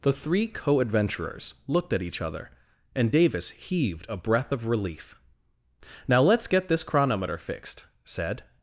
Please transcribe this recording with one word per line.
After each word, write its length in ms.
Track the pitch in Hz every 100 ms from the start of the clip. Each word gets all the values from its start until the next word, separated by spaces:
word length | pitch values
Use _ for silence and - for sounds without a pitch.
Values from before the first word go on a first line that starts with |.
The 120 | 143
three 340 | - 156 190 220
co 320 | - - 143
adventurers 760 | 120 107 104 - 78 - - - -
looked 260 | 160 175
at 80 | 95
each 200 | 87 -
other, 280 | 82 80 - - _ _ _
and 180 | 135 117
Davis 400 | 147 170 87 -
heaved 560 | - - 180 120 80 -
a 80 |
breath 400 | 98 110 113 131
of 140 | 131 113
relief. 500 | 113 98 78 - - _ _ _ _ _ _ - - -
'Now 120 | 127
let's 280 | 151 240 -
get 200 | 190 185
this 140 | 165
chronometer 560 | - 143 139 104 92 85
fixed,' 460 | - - - - - _
said 380 | - - 82 120 - _